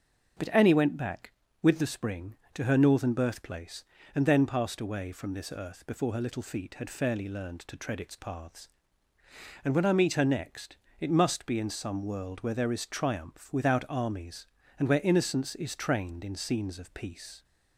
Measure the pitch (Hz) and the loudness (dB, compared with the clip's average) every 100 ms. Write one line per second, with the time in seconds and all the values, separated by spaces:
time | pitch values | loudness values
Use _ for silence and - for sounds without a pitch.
0 | _ _ _ _ 160 220 208 151 147 147 | _ _ _ _ 2 6 8 8 6 2
1 | 117 87 - _ _ _ 156 156 147 - | -6 -6 -14 _ _ _ 4 4 -2 -2
2 | 117 90 92 - _ - 127 135 143 139 | -4 -4 -10 -14 _ -4 2 6 8 6
3 | 127 120 123 - - 85 82 - _ _ | 2 2 0 -2 -10 -12 -12 -18 _ _
4 | - - 139 143 127 131 113 - 104 104 | -8 0 4 4 4 2 -2 -4 -6 -4
5 | 92 87 104 95 - - 90 - - 110 | -6 -8 -6 -6 -8 -10 -10 -12 -12 -4
6 | 127 110 120 - - 160 - - 117 - | -2 -2 -4 -6 -8 -8 -8 -12 -12 -4
7 | 131 110 98 98 92 87 - - - 87 | -2 -2 -4 -6 -8 -10 -14 -12 -8 -8
8 | 90 - - 85 82 - - _ _ _ | -10 -12 -10 -10 -14 -18 -20 _ _ _
9 | _ _ _ - - - 139 139 190 190 | _ _ _ -20 -20 -6 0 2 4 4
10 | 180 - 135 123 - - - - _ _ | 4 4 2 2 -2 -14 -18 -20 _ _
11 | - 160 175 - - 113 107 - 110 98 | 2 4 4 0 -2 -2 -2 -6 -6 -6
12 | 101 101 92 92 113 113 120 117 - - | -4 -6 -6 -6 -4 -2 -2 -2 -6 -2
13 | 147 98 82 - - 135 135 127 - 135 | -2 -2 -8 -18 -6 0 2 2 0 -4
14 | 117 101 85 - - _ _ _ 131 143 | -2 -4 -8 -14 -18 _ _ _ 2 2
15 | 190 175 - 131 131 - 139 - - 120 | 6 4 4 -2 -4 -8 -10 -6 0 0
16 | 90 85 98 95 - 117 98 87 90 - | -2 -8 -8 -8 -2 -2 -2 -8 -14 -12
17 | 98 85 - - _ _ _ | -12 -12 -18 -20 _ _ _